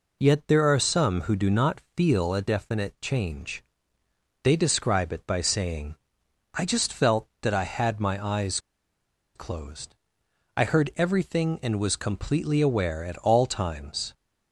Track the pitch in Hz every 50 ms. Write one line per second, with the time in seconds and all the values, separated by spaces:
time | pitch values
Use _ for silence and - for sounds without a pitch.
0 | _ _ _ _ 135 139 147 151 _ - 151 156 151 147 143 127 - - - 180
1 | 156 110 90 87 80 - 107 95 98 98 98 110 131 156 - - _ _ _ -
2 | 175 170 127 95 85 85 92 101 101 - 110 104 - _ 117 107 101 95 _ _
3 | - - 139 127 101 85 73 69 76 - - - _ _ _ _ _ _ _ _
4 | _ _ _ _ _ _ _ _ - 131 156 165 180 151 - - - 120 101 95
5 | 90 80 85 85 _ - 95 90 87 - - 104 92 87 82 76 73 76 76 _
6 | _ _ _ _ _ _ _ _ _ _ - - 180 180 240 233 - - - -
7 | 143 120 110 110 - _ _ _ - 117 101 95 92 - - - 120 117 110 104
8 | 104 98 95 98 104 104 104 104 101 95 92 - _ _ _ _ _ _ _ _
9 | _ _ _ _ _ _ _ - - - 90 78 73 73 73 - - - _ _
10 | _ _ _ _ _ _ _ _ _ _ _ - 123 - - 160 147 - - -
11 | 170 175 196 190 175 - - 165 165 160 160 - - 123 107 101 104 98 - -
12 | - 110 101 - - - 143 165 - 151 151 147 147 139 123 104 92 85 78 80
13 | 82 87 85 - - 107 113 120 127 - - - 95 85 80 73 71 71 - -
14 | - - - _ _ _ _ _ _ _